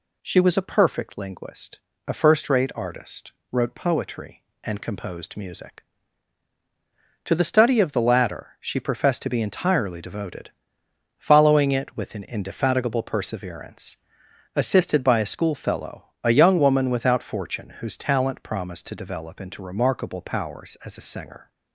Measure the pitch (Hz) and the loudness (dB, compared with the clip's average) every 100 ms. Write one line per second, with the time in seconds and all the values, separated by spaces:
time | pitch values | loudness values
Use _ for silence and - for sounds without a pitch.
0 | _ _ - 180 180 190 - - 180 - | _ _ 2 4 4 2 0 2 2 2
1 | - - 98 95 - - - - _ _ | -8 -8 -10 -8 -12 -14 -18 -18 _ _
2 | - 117 156 156 - 131 131 - 95 - | -10 2 4 4 2 0 0 -4 -8 -10
3 | - - - _ _ 127 120 - 175 156 | -10 -12 -12 _ _ 0 0 -2 -2 -2
4 | 98 - 76 - _ _ - 104 - 101 | -2 -10 -14 -16 _ _ -6 -6 -6 -6
5 | 104 87 82 - 95 85 - - _ _ | -6 -8 -10 -10 -8 -8 -12 -18 _ _
6 | _ _ _ _ _ _ _ _ _ _ | _ _ _ _ _ _ _ _ _ _
7 | _ _ - 160 - - 233 240 165 123 | _ _ -2 2 4 6 6 4 2 2
8 | 117 123 117 87 - _ - 135 - 120 | 4 4 2 -2 -12 _ -6 -4 -4 0
9 | 143 127 123 120 107 - - 170 101 87 | 0 0 -2 -2 -2 -2 0 0 0 -6
10 | 87 101 98 - - _ _ _ _ _ | -8 -8 -8 -10 -16 _ _ _ _ _
11 | _ _ - 151 151 151 139 135 135 - | _ _ 6 6 8 4 4 0 -4 -8
12 | 98 107 - 113 95 - 131 127 120 117 | -6 -8 -6 -6 -6 0 0 2 0 -2
13 | - 107 - 104 98 82 - - - - | -2 -4 -4 -8 -10 -12 -14 -8 -8 -8
14 | _ _ _ _ _ 151 - 190 175 147 | _ _ _ _ _ -2 4 4 4 2
15 | 127 117 104 - 165 147 - 82 76 - | 4 2 0 0 -2 -2 -4 -4 -6 -14
16 | _ _ 117 120 175 185 143 135 131 120 | _ _ 2 6 6 6 4 4 0 0
17 | 127 123 - 104 90 - - - 113 - | 2 0 -2 -8 -6 -8 -10 -10 -6 -4
18 | - 139 131 131 - 104 90 87 - 95 | 0 0 0 -4 -6 -6 -4 -8 -8 -10
19 | 90 85 80 - 92 - 92 98 123 127 | -8 -8 -8 -12 -12 -10 -8 0 0 0
20 | 95 92 - 107 80 73 - - - - | -6 -8 -6 -4 -4 -8 -10 -10 -8 -6
21 | - - 78 - _ _ _ | -6 -6 -8 -18 _ _ _